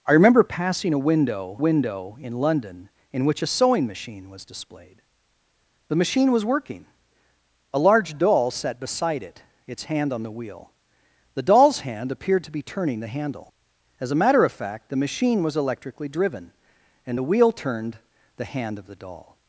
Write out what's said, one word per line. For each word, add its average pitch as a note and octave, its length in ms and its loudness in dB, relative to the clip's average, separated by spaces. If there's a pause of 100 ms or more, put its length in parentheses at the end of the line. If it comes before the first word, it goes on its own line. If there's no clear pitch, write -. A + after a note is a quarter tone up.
I - 80 4
remember G#3+ 300 8
passing F3+ 500 -2
a C#3+ 60 0
window A#2+ 640 0
window A#2 640 0
in A#2+ 200 -10
London A2 500 -2 (240)
in C3 140 -2
which D3+ 160 0
a D#3 40 -2
sewing B3 400 2
machine G2 440 -12
was G2 160 -18
displayed. F2+ 560 -18 (880)
The D#3 80 -2
machine C4 360 2
was A3 120 2
working. A3+ 420 -4 (880)
A C#3 40 0
large F3 380 4
doll D3 340 2
sat A#2+ 300 -6
beside C#3+ 420 -4
it, - 200 -18 (240)
its B2 180 -12
hand D3 280 -2
on A2+ 100 -6
the A2 80 -8
wheel. G#2+ 420 -14 (600)
The C3+ 80 -4
doll's B3 380 6
hand B2 300 -6
appeared F#3 340 0
to D#3 60 -16
be D3+ 120 -6
turning C#3+ 380 -4
the A2+ 60 -8
handle. C3+ 460 -8 (480)
As B2 100 -4
a D3 100 2
matter A#3+ 240 6
of B2+ 80 0
fact, G#2+ 360 -10
the C3+ 80 -6
machine G3+ 460 0
was D3+ 140 -2
electrically C#3 520 -4
driven, C#3 440 -4 (520)
and B2+ 140 -4
the C3 60 -2
wheel A3+ 280 4
turned A2+ 480 -6 (380)
the A#2+ 80 -6
hand A2 340 -4
of F#2+ 80 -16
the G2 100 -16
doll. F2+ 400 -16 (120)